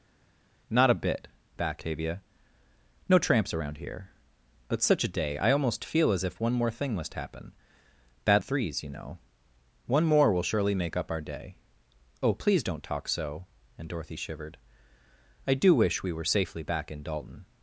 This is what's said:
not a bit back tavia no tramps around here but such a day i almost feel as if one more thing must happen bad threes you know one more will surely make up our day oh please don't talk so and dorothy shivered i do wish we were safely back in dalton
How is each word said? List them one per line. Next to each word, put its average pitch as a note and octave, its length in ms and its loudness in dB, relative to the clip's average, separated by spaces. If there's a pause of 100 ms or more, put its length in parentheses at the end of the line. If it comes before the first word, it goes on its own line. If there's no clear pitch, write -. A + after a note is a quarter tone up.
(720)
not B2+ 180 6
a A2+ 60 6
bit F2 340 -2 (260)
back D#2+ 280 -4
tavia D#2+ 420 -4 (840)
no F#3 100 6
tramps A#2+ 340 2
around D2+ 260 -4
here - 340 -10 (560)
but A#2 140 -2
such - 220 2
a F#2 100 -2
day D2+ 240 -2
i G#2+ 120 2
almost C3+ 340 0
feel D3+ 280 2
as F2+ 100 2
if F#2 180 -4
one A#2 120 0
more A#2+ 180 2
thing C3 240 -4
must E2+ 200 -4
happen - 400 -10 (720)
bad G#2 200 6
threes G#2 420 -2
you D2 80 -10
know A#1+ 260 -10 (720)
one C#3+ 180 2
more D3+ 260 6
will F2+ 120 2
surely G2+ 320 0
make F2 220 -2
up F2 140 -4
our D#2+ 100 -2
day D2 360 -10 (680)
oh A2 120 2
please F#3 280 2
don't D#2 200 -4
talk - 260 -4
so D#2 380 -6 (320)
and E2 100 -10
dorothy D#2+ 280 -8
shivered D#2 420 -10 (880)
i C#3 80 2
do F3 180 6
wish G#2+ 300 4
we F2+ 100 -2
were D#2+ 120 -4
safely E2+ 380 -2
back D#2 280 -4
in D2 100 -8
dalton C#2+ 460 -8 (160)